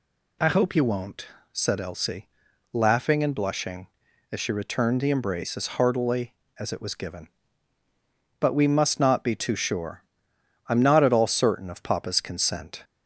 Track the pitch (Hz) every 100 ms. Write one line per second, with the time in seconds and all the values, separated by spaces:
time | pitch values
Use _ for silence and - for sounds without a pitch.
0 | _ _ _ _ 160 185 185 165 123 101
1 | 98 - - - _ - - 98 90 90
2 | - 95 _ _ _ _ _ 117 110 117
3 | - 151 147 135 98 - 95 90 90 _
4 | _ _ _ 104 - 104 101 - 117 127
5 | 143 139 104 87 82 - - - 123 123
6 | 123 123 120 _ _ _ 104 110 104 -
7 | 92 85 80 _ _ _ _ _ _ _
8 | _ _ _ _ 139 147 147 147 147 -
9 | 135 127 123 110 - 104 - 95 82 -
10 | _ _ _ _ _ _ - 120 135 156
11 | 139 120 110 - 120 98 95 87 - 92
12 | - 90 - 87 - 85 78 - - _